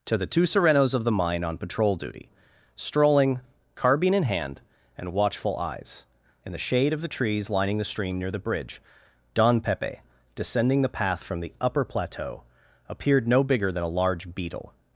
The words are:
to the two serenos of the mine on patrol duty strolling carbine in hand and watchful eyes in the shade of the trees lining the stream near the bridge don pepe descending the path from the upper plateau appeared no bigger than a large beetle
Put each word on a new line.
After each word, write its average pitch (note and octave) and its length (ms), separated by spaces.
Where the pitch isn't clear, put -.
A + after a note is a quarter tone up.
to A2+ 120
the F#2 100
two F3 180
serenos D3+ 480
of A#2+ 100
the A2+ 80
mine F2 320
on E2+ 160
patrol G2+ 360
duty - 340
strolling C#3+ 680
carbine D#3+ 400
in G3 80
hand E2 380
and F2 160
watchful G#2 440
eyes - 480
in F#2 80
the F2 60
shade B2+ 340
of D#3 100
the E3 60
trees G#2+ 420
lining G2 280
the G#2+ 80
stream F#2 320
near F#2 140
the G2 80
bridge F2 420
don A#2 260
pepe - 380
descending B2+ 460
the C3 80
path F#2+ 340
from F2 160
the E2+ 220
upper B2+ 240
plateau C#2+ 580
appeared C3 380
no B2+ 160
bigger A#2 280
than F2 120
a E2+ 60
large F2+ 440
beetle E2+ 400